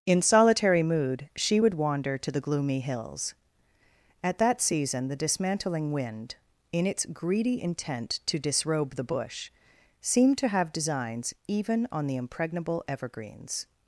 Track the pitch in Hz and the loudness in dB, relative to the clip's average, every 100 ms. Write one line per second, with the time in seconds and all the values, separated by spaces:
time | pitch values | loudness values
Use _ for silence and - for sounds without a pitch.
0 | - 180 - 220 226 226 202 175 160 160 | 4 4 6 8 8 6 6 4 4 2
1 | 131 131 143 - - 214 226 170 151 143 | 0 -2 -8 -6 2 4 4 2 0 0
2 | 139 135 - 143 143 147 139 135 131 123 | -2 -4 -2 -4 -2 0 0 -2 -2 -6
3 | 113 71 - - _ _ _ _ _ _ | -6 -8 -10 -10 _ _ _ _ _ _
4 | _ _ 180 180 233 240 - 160 139 127 | _ _ -4 2 2 2 0 0 0 -2
5 | 131 143 156 - 190 202 190 165 151 147 | -4 -2 -2 -2 -2 -2 -2 -2 -2 -2
6 | 123 110 113 - _ _ _ 170 185 - | -4 -8 -12 -16 _ _ _ 0 0 -2
7 | - 160 170 208 226 247 175 170 - 123 | -6 -4 -2 0 0 -2 -4 -4 -6 -6
8 | 117 - - 160 147 139 151 156 139 131 | -4 -6 -4 -4 -2 -2 0 0 0 -4
9 | 123 123 117 - - _ _ _ _ _ | -4 -4 -4 -10 -14 _ _ _ _ _
10 | - 247 262 277 247 196 165 165 151 143 | 0 4 6 4 2 0 0 -2 -2 -2
11 | 117 117 - - - 208 208 226 240 156 | -2 -4 -8 -10 -4 -2 0 -2 0 -2
12 | 143 131 123 - 165 170 165 170 - 139 | -2 -2 -6 -4 -4 -2 -2 -4 -4 -6
13 | 123 - 104 107 - - - _ | -8 -10 -14 -14 -10 -10 -10 _